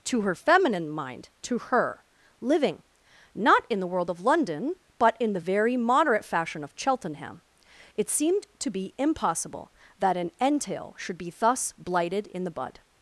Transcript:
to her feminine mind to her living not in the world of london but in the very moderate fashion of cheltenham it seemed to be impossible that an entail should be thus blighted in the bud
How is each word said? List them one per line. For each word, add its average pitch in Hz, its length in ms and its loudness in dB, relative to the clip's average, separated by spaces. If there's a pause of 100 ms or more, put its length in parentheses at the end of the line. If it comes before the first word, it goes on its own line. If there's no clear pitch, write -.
to 240 160 0
her 196 140 0
feminine 262 540 4
mind 143 400 -10 (140)
to 247 140 -4
her 202 460 0 (360)
living 247 440 0 (500)
not 330 360 4
in 202 100 0
the 180 60 -2
world 175 240 -2
of 175 100 -6
london 240 540 0 (240)
but 226 220 4
in 220 120 0
the 190 80 -2
very 208 380 2
moderate 247 480 2
fashion 165 400 -4
of - 100 -14
cheltenham 196 680 -4 (540)
it 214 120 -2
seemed 359 380 0 (120)
to 262 120 -4
be 190 260 -8
impossible 180 760 -2 (280)
that 185 180 2
an 175 220 -4
entail 262 580 0
should 180 200 -8
be 175 140 -10
thus - 460 0
blighted 180 500 -2
in 180 160 -6
the 175 80 -4
bud - 280 -10 (220)